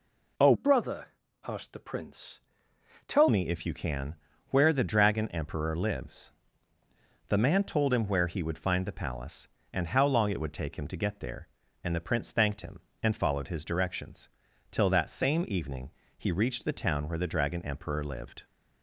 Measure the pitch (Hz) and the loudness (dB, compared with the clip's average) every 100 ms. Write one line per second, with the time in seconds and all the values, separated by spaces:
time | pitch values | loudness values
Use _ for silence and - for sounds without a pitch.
0 | _ _ _ _ 147 120 285 269 131 87 | _ _ _ _ 6 6 6 4 2 -8
1 | - _ _ _ - 107 - - - 117 | -10 _ _ _ -8 -8 -8 -14 -8 -8
2 | 78 - - - _ _ _ _ _ - | -8 -14 -18 -18 _ _ _ _ _ -20
3 | - 285 311 104 80 87 87 - 82 69 | 0 4 6 4 2 -2 -2 -2 -2 -2
4 | 69 80 _ _ _ 135 156 139 92 107 | -4 -8 _ _ _ 4 4 4 2 4
5 | 104 107 107 85 78 80 78 80 107 69 | 4 4 -2 -4 -4 -2 -2 0 -2 -4
6 | 71 - - _ _ _ _ _ _ _ | -6 -12 -12 _ _ _ _ _ _ _
7 | _ _ _ 104 123 185 202 156 143 123 | _ _ _ 2 4 2 0 0 2 2
8 | 101 95 87 98 80 78 98 90 95 - | 2 2 0 0 -4 -2 0 0 -2 -6
9 | 73 62 67 - - _ _ - 82 120 | -8 -6 -8 -10 -12 _ _ -4 0 2
10 | 143 127 104 82 76 - 73 - 73 82 | 4 4 2 0 -4 -4 -6 -4 -6 -2
11 | 101 - 64 57 - _ _ _ 87 85 | -4 -4 -8 -8 -14 _ _ _ -2 -2
12 | - 120 - - 107 110 - - _ _ | -2 -4 -2 0 0 0 -10 -14 _ _
13 | 110 107 82 71 71 82 - 85 92 - | 0 2 0 0 -2 -6 -2 -2 -2 -4
14 | 62 - - _ _ _ _ - 98 90 | -10 -12 -16 _ _ _ _ 0 4 4
15 | - - 135 160 - 95 71 65 65 _ | 2 0 2 0 0 -2 -2 -6 -8 _
16 | _ _ 104 85 120 - - 147 92 73 | _ _ -2 2 0 0 -4 -2 0 0
17 | 76 82 85 80 73 85 78 69 - 76 | -2 -2 -2 0 0 -2 -4 -6 -4 -4
18 | 73 62 58 - - _ _ _ | -4 -6 -10 -14 -20 _ _ _